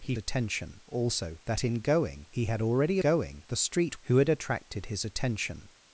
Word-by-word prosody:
He 130 - -2
attention, 110 +1 -3
also, 120 -9 -1
that 115 +1 -1
in 120 -2 0
going 105 - +1
he 120 -2 -2
had 110 0 -1
already 140 +12 +3
going 145 - +2
the 120 - -4
street 165 - +2
who 125 - +3
had 140 +4 +7
attracted 130 - -2
his 100 -4 -3
attention. 110 +1 -3
120 Hz, 170 wpm, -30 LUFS, 105-140 Hz, -, had